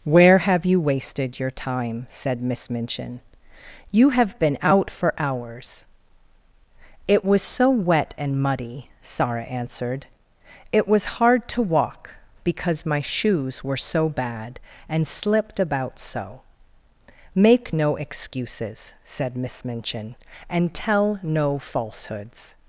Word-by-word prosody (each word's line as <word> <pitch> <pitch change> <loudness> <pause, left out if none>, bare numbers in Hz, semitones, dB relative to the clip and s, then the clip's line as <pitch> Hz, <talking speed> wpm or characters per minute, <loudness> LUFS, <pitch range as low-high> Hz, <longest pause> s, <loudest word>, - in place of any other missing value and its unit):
"Where 175 +4 +9
have 180 0 +2
you 185 0 +4
wasted 135 -3 -2
your 130 0 -2
time?" 125 -2 -5
said 125 -3 -4
Miss 125 0 -4
Minchin. 115 - -5 0.7
"You 235 +7 +7
have 245 -6 +1
been 150 -4 +2
out 195 -1 +5
for 175 - 0
hours!" 125 -4 -5 1.2
"It 205 +1 +4
was 200 0 +4
so 255 0 +4
wet 180 - +2
and 140 -1 -2
muddy," 130 -2 -4
Sara 120 -1 -2
answered. 125 +2 -6 0.6
"It 215 -2 +3
was 210 +3 +2
hard 240 0 +5
to 245 - +1
walk, 165 -9 0 0.3
because 170 -2 -2
my 150 -3 -1
shoes 145 - 0
were 135 0 -3
so 160 +4 +1
bad 120 -4 -6 0.3
and 160 0 0
slipped 215 +4 0
about 140 -9 -2
so." - - -7 0.9
"Make 225 0 +5
no 150 -2 +1
excuses," 120 -6 -5
said 125 -1 -4
Miss 125 0 -5
Minchin, 115 -1 -6 0.3
"and 175 -2 0
tell 205 +2 +2
no 150 -3 0
falsehoods." 110 -3 -7
145 Hz, 125 wpm, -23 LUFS, 125-190 Hz, 1.2 s, Where